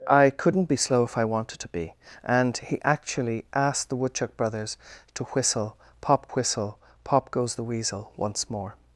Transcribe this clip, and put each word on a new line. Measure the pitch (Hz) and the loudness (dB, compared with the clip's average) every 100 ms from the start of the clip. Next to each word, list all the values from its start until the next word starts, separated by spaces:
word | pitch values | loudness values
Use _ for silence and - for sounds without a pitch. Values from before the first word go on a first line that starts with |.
| - | 6
"I | 143 139 | 8 8
couldn't | - 170 185 | 6 2 2
be | 175 135 | 2 0
slow | - 127 | 2 2
if | 120 123 | 2 0
I | |
wanted | 110 110 110 - | 0 0 -4 -12
to | - | -8
be!" | 87 82 - - - | -6 -8 -12 -20 -12
And | - 123 127 117 | 0 2 2 -2
he | - - | -6 -2
actually | - 151 - - 120 113 - | 0 0 -2 -4 -2 -4 -4
asked | 139 143 135 - | 0 0 0 -4
the | 127 | -2
Woodchuck | 127 - 120 - | -2 -2 -6 -2
brothers | 113 107 107 - - - _ - | -2 -2 -8 -12 -16 -20 _ -10
to | 123 | -4
whistle | 135 123 117 107 - - _ | 0 0 -2 -4 -8 -20 _
"Pop | - 139 - | 2 2 2
whistle | 131 120 - 104 - - _ | -2 -2 -2 -4 -6 -20 _
Pop! | - 135 - | 0 0 2
Goes | 131 120 - | -4 -2 -4
the | |
Weasel" | 117 117 110 101 104 - | -6 -4 -4 -8 -12 -4
once | 107 101 - | -4 -4 -6
more. | 107 92 - _ | -8 -8 -14 _